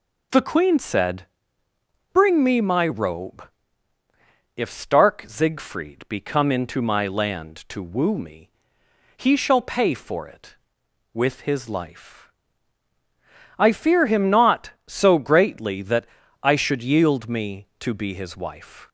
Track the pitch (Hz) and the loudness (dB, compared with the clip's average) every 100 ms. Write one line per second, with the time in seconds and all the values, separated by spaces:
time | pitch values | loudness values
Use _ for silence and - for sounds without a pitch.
0 | _ _ _ 262 - 311 370 320 - 98 | _ _ _ 0 2 0 2 0 0 0
1 | 90 92 - _ _ _ _ _ _ _ | 0 -4 -12 _ _ _ _ _ _ _
2 | _ 370 403 339 254 240 202 180 170 110 | _ 2 4 4 2 2 0 0 0 -2
3 | 98 85 92 - - _ _ _ _ _ | -4 -4 -12 -16 -20 _ _ _ _ _
4 | _ _ _ _ _ - 117 - - 143 | _ _ _ _ _ -10 -10 -10 2 4
5 | 202 - - 107 160 156 - 90 76 - | 4 2 -16 -2 -2 -2 -10 -10 -10 -16
6 | - 101 - 151 143 127 123 131 117 104 | -10 -10 -2 0 2 0 -2 -4 -2 -2
7 | 101 98 104 92 80 80 - 107 87 101 | -2 -2 -2 -4 -10 -18 -14 -12 -8 -4
8 | 170 196 80 78 82 _ _ _ _ _ | -2 -2 -8 -16 -20 _ _ _ _ _
9 | _ _ 254 277 - 254 247 - 226 127 | _ _ 0 0 2 0 0 -2 -2 -2
10 | - 90 76 - - _ _ _ _ _ | -6 -10 -10 -18 -20 _ _ _ _ _
11 | _ 113 127 - - 143 120 98 82 - | _ -4 -2 -2 -6 -6 -4 -8 -8 -16
12 | - - _ _ _ _ _ _ _ _ | -20 -20 _ _ _ _ _ _ _ _
13 | _ _ _ - - - 214 214 311 349 | _ _ _ -20 -20 2 2 2 2 2
14 | 269 214 196 208 233 170 - _ _ - | 2 2 2 4 4 2 -6 _ _ 2
15 | 196 170 120 156 202 - 110 98 98 117 | 4 4 6 4 4 -2 -6 -6 -2 -2
16 | - _ _ _ 139 147 - 135 123 151 | -2 _ _ _ 0 2 0 -4 0 2
17 | 160 135 113 117 104 98 - _ - 107 | 2 0 -4 -6 -6 -10 -16 _ -8 -4
18 | 104 92 92 92 85 76 - - - | -6 -6 -10 -10 -12 -12 -20 -20 -20